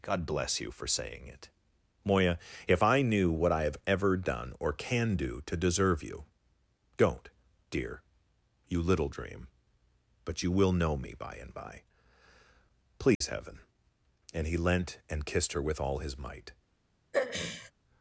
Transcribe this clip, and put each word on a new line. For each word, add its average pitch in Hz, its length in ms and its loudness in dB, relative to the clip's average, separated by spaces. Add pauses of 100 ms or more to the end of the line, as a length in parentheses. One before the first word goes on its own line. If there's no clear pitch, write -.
"God 95 240 -2
bless 69 340 0
you 57 120 -8
for 57 160 -10
saying 62 400 -4
it, - 240 -18 (520)
Moya. 95 360 4 (280)
If 90 140 6
I 123 220 6
knew 101 280 4
what 80 200 2
I 80 120 2
have 73 220 -2
ever 95 320 2
done 64 420 -4
or 78 140 0
can 117 420 -2
do 67 300 -4
to - 100 -4
deserve 90 480 2
you!" 50 220 -12 (720)
"Don't, 87 320 2 (420)
dear... 64 320 -6 (640)
you 85 140 0
little 82 300 2
dream... - 380 -12 (760)
but - 180 -6
you 90 80 2
will 95 220 6
know 82 240 2
me 58 220 -8
by - 160 -10
and 55 180 -16
by." - 300 -14 (1160)
"Please - 280 4
Heaven!" - 340 -10 (720)
And 80 140 -2
he 82 100 -2
leant 87 440 2 (100)
and 76 160 -4
kissed - 260 0
her - 80 -2
with 76 220 -2
all 67 160 -2
his 60 180 -6
might. - 380 -14 (1500)